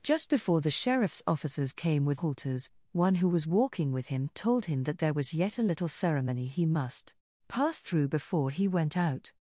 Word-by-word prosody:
"Just 310 Hz, +2 st, +2 dB
before 195 Hz, -, +3 dB
the 155 Hz, 0 st, +1 dB
sheriff's 250 Hz, -, +2 dB
officers 145 Hz, -3 st, -1 dB
came 155 Hz, -4 st, +1 dB
with 145 Hz, -1 st, 0 dB
halters, 135 Hz, -4 st, -3 dB, 0.2 s
one 185 Hz, +1 st, +3 dB
who 180 Hz, +1 st, +3 dB
was 170 Hz, -3 st, +1 dB
walking 180 Hz, -, +1 dB
with 130 Hz, -1 st, -4 dB
him 135 Hz, +2 st, -3 dB
told 240 Hz, 0 st, +1 dB
him 145 Hz, -6 st, -2 dB
that 150 Hz, +3 st, -3 dB
there 155 Hz, -2 st, +2 dB
was 145 Hz, -1 st, -1 dB
yet 185 Hz, +8 st, -1 dB
a -, -, +1 dB
little 175 Hz, -4 st, 0 dB
ceremony 135 Hz, -7 st, 0 dB
he 165 Hz, +6 st, -1 dB
must; 150 Hz, -5 st, -2 dB, 0.3 s
pass 295 Hz, +6 st, +1 dB
through 150 Hz, -5 st, 0 dB
before 150 Hz, -1 st, -1 dB
he 195 Hz, +8 st, 0 dB
went 175 Hz, -4 st, 0 dB
out. 165 Hz, -7 st, -1 dB
160 Hz, 195 wpm, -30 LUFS, 140-185 Hz, 0.3 s, before